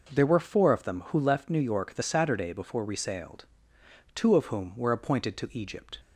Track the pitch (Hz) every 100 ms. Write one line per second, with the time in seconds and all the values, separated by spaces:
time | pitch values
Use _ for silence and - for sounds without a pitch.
0 | - 135 139 170 - 208 180 110 - 92
1 | - 160 139 143 - 160 127 104 92 -
2 | - 160 160 107 87 90 90 120 104 101
3 | - 95 76 - - _ _ _ - -
4 | _ - 226 180 - 107 90 104 120 117
5 | - 131 110 101 123 123 98 - - -
6 | _